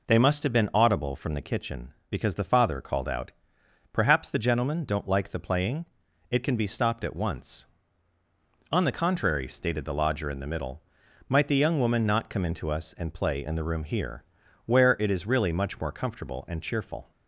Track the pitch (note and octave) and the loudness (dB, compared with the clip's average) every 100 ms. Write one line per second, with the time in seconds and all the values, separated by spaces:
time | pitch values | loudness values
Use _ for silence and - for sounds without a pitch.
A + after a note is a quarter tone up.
0 | - A2+ C3 D3+ C#3+ A#2 G#2 G#2 A#2 F#2 | 4 6 6 4 0 2 2 4 4 4
1 | C#2+ C2+ - D2+ - A#2 - B1+ B1+ - | 0 -4 -4 -4 -2 -6 -4 -10 -10 -18
2 | _ - G#2+ F2+ G2 B2 A2 C#2 - C2+ | _ -2 -2 -2 2 4 4 0 -2 -4
3 | C2+ B1 - _ _ _ _ _ _ - | -2 -4 -6 _ _ _ _ _ _ 0
4 | A#2 D#3+ - C3+ A2+ A#2+ B2+ E3 C#3 G2+ | 4 2 2 0 2 2 0 -4 -2 -4
5 | - F#2+ G2 - - F2+ F#2+ D3+ E3+ _ | 2 0 0 -10 -2 0 0 -2 -8 _
6 | _ _ _ B2+ B2+ A#2 G#2 - A#2 A#2 | _ _ _ -2 0 0 -2 0 0 0
7 | D#2 E2 G#2 C2+ - - - _ _ _ | -6 -2 -4 -4 -8 -12 -14 _ _ _
8 | _ _ _ _ _ _ _ D#3+ E3 - | _ _ _ _ _ _ _ 2 2 2
9 | F3 F#3 F#2 D2 C2 - F2 D#2 C#2+ D2 | 0 2 0 0 -4 -4 -4 -2 -2 0
10 | D2+ D2 D2 C#2 C#2 D#2+ C2 C2 _ _ | 0 0 -4 -4 -4 -4 -6 -10 _ _
11 | _ _ _ B2 A#2+ C#3 D3+ D#3+ A#2+ A#2 | _ _ _ 0 2 2 2 2 2 2
12 | G#2+ G#2+ - G#2+ F2 E2 D#2+ D2+ - - | 2 0 0 -2 -2 -2 -2 -4 -4 -6
13 | E2 - F2 C#2+ C#2 D#2+ D#2 D#2+ D2+ A2+ | -8 -2 -2 -2 -2 -4 -2 -4 -2 -4
14 | B1+ A1+ _ _ _ _ - B2 B2+ A#2+ | -4 -8 _ _ _ _ 0 4 4 4
15 | G#2 F#2+ G2 B2+ F#2+ E2+ G2 - D#2 - | 0 0 0 0 2 0 -2 -4 -6 -4
16 | B2 - C2 B1+ - E2 - A2+ - A1+ | -8 -6 -10 -10 -6 -6 -4 -6 -6 -12
17 | - _ | -12 _